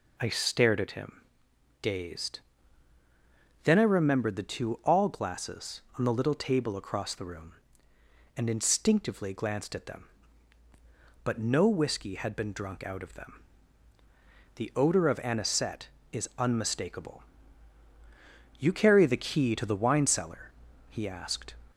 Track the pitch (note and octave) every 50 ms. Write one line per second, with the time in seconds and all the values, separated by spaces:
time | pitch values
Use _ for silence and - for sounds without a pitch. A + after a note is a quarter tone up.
0 | _ _ _ _ B2 A2 - - - - - - B2 A2+ G#2 G2+ G2 - - G2+
1 | G2+ - - - _ _ _ _ _ _ _ _ _ _ _ _ - A#2 G2 F#2
2 | F2 E2+ D#2+ - - - - - _ _ _ _ _ _ _ - _ _ _ _
3 | _ _ _ _ _ _ _ _ _ _ _ _ _ - D#3+ G#3 A3+ G#3+ G3 F3+
4 | D#3+ C#3+ C#3 C3 A2 A2 G2 G#2 G2 - - - B2 A2 A#2+ - - D#3 E3 F#3+
5 | G#3 F3+ - - G#2+ F#2 F2+ - - - F2+ F2+ - - - - - - - -
6 | B2 B2 A#2 A2+ C3 D3+ C#3+ - - - C3 C3 B2 A#2 G2 G2 - - - G2+
7 | F#2+ - - - G2 F2 F2 E2 D#2+ E2 - - _ _ _ _ _ _ _ _
8 | _ - - - - _ _ - A#2+ A2+ A2+ G#2+ - - - - - A3 G#3+ G#3
9 | - - G2 - G#2+ G2 F#2+ - A2+ G#2+ G#2 G#2 - - - - - - - -
10 | - - - - - - - - _ _ - - - - - - - - - _
11 | - - _ - - B2 A2 - A2 A#2 B2+ D3+ F#3+ A3+ G#3+ E3 D3+ C3+ - -
12 | - G#2 F#2+ - - A2 G#2 - A2 G#2+ G2 - G2+ F#2+ F#2+ - - F#2+ F#2+ F#2+
13 | F#2 - - - - - - - - _ - - _ _ _ _ _ - _ _
14 | - _ _ _ _ - - - - - _ - A#2 - - B2+ C3+ D#3+ F3 F#3+
15 | E3+ D3 A#2+ - - B2 A#2 A2+ G2+ - - - C3 G2 E2 - - - - -
16 | - - - A#2 - - - - B2 B2 A#2+ A2+ G#2 - - - F#2+ F2 - -
17 | E2 - - - - - - - - - - - - - - - - - - -
18 | - - - - - - - - - - - - C3 D#3+ F#3 - - G#3+ G3+ G3+
19 | F3+ B2+ B2 A#2 - - - D#3 C3+ A#2+ A2 - A#2+ G#2 G#2 F#2+ A2 B2 C#3+ D3+
20 | C#3+ - - - E2+ D#2+ E2+ - - - - - - - - - - - - A#2
21 | G#2+ G2 F#2 F2 D#2+ - - - - - - - - - _